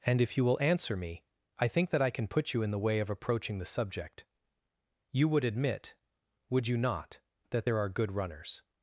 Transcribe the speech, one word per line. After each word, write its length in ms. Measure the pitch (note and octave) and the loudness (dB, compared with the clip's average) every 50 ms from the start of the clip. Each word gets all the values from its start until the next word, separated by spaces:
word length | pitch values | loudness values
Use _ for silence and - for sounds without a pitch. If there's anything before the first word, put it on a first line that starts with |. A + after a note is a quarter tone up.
| - | 2
And 160 | B2 B2 A#2+ | 2 4 4
if 160 | B2 - - | 2 2 2
you 60 | C3+ B2 | 2 4
will 180 | B2 B2+ - | 4 2 2
answer 360 | C#3+ D3+ F3+ E3+ - - G#2+ | 2 2 2 0 0 -2 -2
me, 260 | F#2 F2+ E2+ E2+ - _ _ _ _ _ _ _ - | -4 -4 -6 -8 -12 _ _ _ _ _ _ _ -2
I 80 | B2 | -2
think 240 | A#2+ - E3+ F3+ - | 2 2 0 0 2
that 100 | - C#3+ | 2 2
I 80 | C3+ B2+ | 2 0
can 180 | - - A2+ | 0 -2 -4
put 260 | - - - - - - | 0 0 0 0 0 0
you 100 | A#2 A2 | 0 0
in 80 | G#2 | 0
the 80 | G#2 G2+ | 0 0
way 200 | G2+ A2 A2 G#2+ | 0 2 2 2
of 100 | G#2 G2 | 0 -2
approaching 500 | G#2 - - - A#2 A2+ - - G#2+ F#2+ | -4 -4 0 -2 -2 0 -2 -4 -6 -4
the 60 | F2+ | -2
subject: 600 | - - - A2+ G2 - F2+ E2 - _ - - _ _ _ _ _ _ _ _ _ _ _ _ _ _ _ _ _ | -2 0 0 -2 -2 -4 -8 -10 -10 _ -20 -20 _ _ _ _ _ _ _ _ _ _ _ _ _ _ _ _ _
You 160 | - B2+ D3 | 0 2 2
would 180 | D#3+ D#3 D3 B2+ | 4 4 2 2
admit, 500 | A#2+ G#2 A#2+ C#3+ C3 G#2 - - - - _ _ _ _ _ _ _ _ _ _ _ | 2 0 0 0 0 -2 -4 -8 -14 -16 _ _ _ _ _ _ _ _ _ _ _
would 180 | B2 C3 A2+ | 0 0 2
you 100 | A#2+ B2 | 2 0
not, 420 | A#2 A#2+ B2+ G2+ D#2+ D#2 _ - - _ _ _ _ _ _ | 2 0 0 -2 -2 -6 _ -20 -20 _ _ _ _ _ _
that 160 | - A#2 - | -2 0 0
there 140 | B2 A2+ G#2+ | 2 0 2
are 100 | G#2 G2+ | 0 0
good 240 | F#2 - A2+ G2 | 0 0 -2 0
runners? 500 | F#2+ G2+ F#2+ F2 D#2 D2 - - - - _ _ _ _ | 0 -2 -4 -4 -6 -10 -8 -8 -10 -10 _ _ _ _